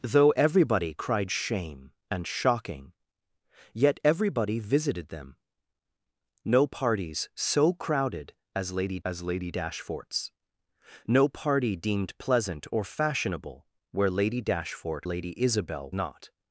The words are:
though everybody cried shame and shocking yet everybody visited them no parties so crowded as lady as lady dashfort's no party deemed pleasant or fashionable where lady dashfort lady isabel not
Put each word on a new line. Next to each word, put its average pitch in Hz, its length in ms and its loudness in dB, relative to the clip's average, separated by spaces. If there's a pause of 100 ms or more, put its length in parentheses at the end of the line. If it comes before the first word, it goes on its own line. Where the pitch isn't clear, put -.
though 143 280 6
everybody 123 640 4
cried 104 340 -2
shame 78 600 -6 (180)
and 90 160 -2
shocking 82 680 -2 (800)
yet 139 300 4
everybody 147 540 2
visited 113 520 -2
them 69 260 -12 (1080)
no 123 220 4
parties 101 680 -4
so 156 380 2
crowded 135 600 -4 (220)
as 92 160 -2
lady 92 340 -2
as 90 160 -6
lady 90 300 -2
dashfort's 82 800 -6 (760)
no 131 200 6
party 135 480 0
deemed 98 440 -2
pleasant 101 520 0
or 107 140 -2
fashionable 87 800 -4 (280)
where 98 180 2
lady 107 320 0
dashfort 82 640 -4
lady 87 380 -4
isabel 82 520 -2
not 87 360 -6 (220)